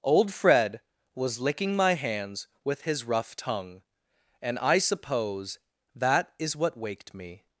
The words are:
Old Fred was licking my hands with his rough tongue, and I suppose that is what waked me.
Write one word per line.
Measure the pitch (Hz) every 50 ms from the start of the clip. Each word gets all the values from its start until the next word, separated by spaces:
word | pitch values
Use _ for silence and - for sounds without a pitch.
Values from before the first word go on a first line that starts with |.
| -
Old | 135 147 185 220 202 -
Fred | - - 185 147 123 110 101 104 113 _ _ _ _ _ _ _
was | 127 131 131 113 117
licking | 127 139 147 - 202 196 196
my | 196 190 185 180
hands | 151 143 123 107 104 101 101 101 98 - _ _ _ _
with | 139 143 -
his | - 165 151 135 117
rough | 117 117 113 113 - -
tongue, | - - 131 113 101 92 92 90 95 _ _ _ _ _ _ _ _ _ _ _ _
and | - 120 123
I | 123 127 135 165 190
suppose | 185 - 202 170 - - 139 120 110 104 98 98 98 98 - _ _ _ _ _ _ _ _
that | 120 123 127 139 165 180 _ _ -
is | 160 156 -
what | 147 160 165 -
waked | 117 110 107 101 _ - - -
me. | 95 90 87 87 98 _ _ _ _